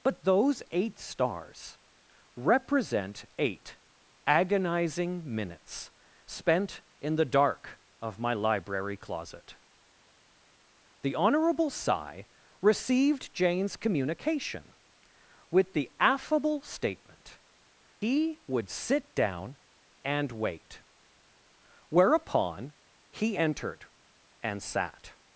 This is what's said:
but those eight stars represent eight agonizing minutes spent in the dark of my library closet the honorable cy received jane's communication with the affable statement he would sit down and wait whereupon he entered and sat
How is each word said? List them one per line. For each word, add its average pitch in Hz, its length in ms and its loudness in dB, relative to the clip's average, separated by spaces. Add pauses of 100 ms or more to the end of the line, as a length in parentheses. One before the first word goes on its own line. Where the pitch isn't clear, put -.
but 269 200 0
those 208 480 4
eight 214 260 -2
stars 85 800 -6 (580)
represent 131 880 0 (120)
eight - 400 -4 (480)
agonizing 175 1000 0
minutes 110 680 -8 (340)
spent - 560 0 (180)
in 151 160 -2
the 151 140 2
dark 139 500 0 (220)
of 107 180 -6
my 120 140 -2
library 101 640 0
closet 85 600 -10 (1400)
the 139 140 -2
honorable 311 540 2
cy 82 560 -4 (360)
received 254 720 2
jane's 180 420 0
communication 160 1000 -2 (760)
with 180 240 2
the 147 260 0
affable 277 600 4
statement - 800 -8 (600)
he 302 460 -2
would 120 220 -2
sit - 460 -2
down 104 420 -2 (460)
and 143 280 -2
wait 107 500 -4 (1080)
whereupon 147 840 2 (380)
he 214 260 -4
entered 151 500 -4 (560)
and 104 220 -4
sat - 500 -6 (220)